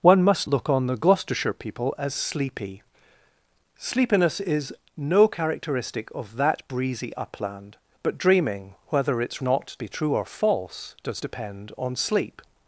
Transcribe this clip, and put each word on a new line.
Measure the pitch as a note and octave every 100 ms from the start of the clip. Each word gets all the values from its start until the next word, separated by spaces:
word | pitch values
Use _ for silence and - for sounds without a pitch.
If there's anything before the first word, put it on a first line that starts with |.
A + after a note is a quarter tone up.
One | F3+ F#3+
must | F#3 F#3+ -
look | C#3 -
on | C3+ B2+
the | B2
Gloucestershire | E3 F#3+ - - A#2+
people | - G#2+ - B2 -
as | C#3+
sleepy | - - D3+ C3+ - G2 G2 _ _ _ _ _ _ _ _ _ _
sleepiness | - B3 B3 G3 F3 -
is | G3 D3+ C3+ - _ -
no | C#3+ F#3 G#3+
characteristic | - D#3+ D#3 - C3 - A#2+ A2
of | - G#2 A2+
that | C#3+ - _
breezy | B2+ C3 A#2+ B2 -
upland; | B2 - G2+ G2 G2+ - _ _
but | D#3+ D3
dreaming, | F3+ F#3+ C3+ G2+ G2 F#2+ _
whether | C#3 C3+ A#2+
its | A#2+ -
not | C3 B2+ -
be | - G#2
true | - D3+
or | A#2+ -
false, | - G#3+ B2 F#2 - - -
does | - G#2+
depend | C#3 - G#2+ G2 G#2 -
on | B2+ B2+
sleep. | - G#3+ A#2+ - _ _